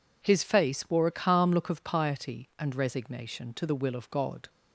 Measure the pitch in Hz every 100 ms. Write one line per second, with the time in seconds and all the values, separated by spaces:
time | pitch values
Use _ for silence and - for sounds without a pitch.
0 | _ _ - 196 - 214 143 139 - 165
1 | 165 - - 180 180 175 - 160 - 165
2 | 151 139 - 120 131 - 147 127 131 139
3 | 113 135 117 - 120 123 160 139 131 123
4 | - 147 135 - - _ _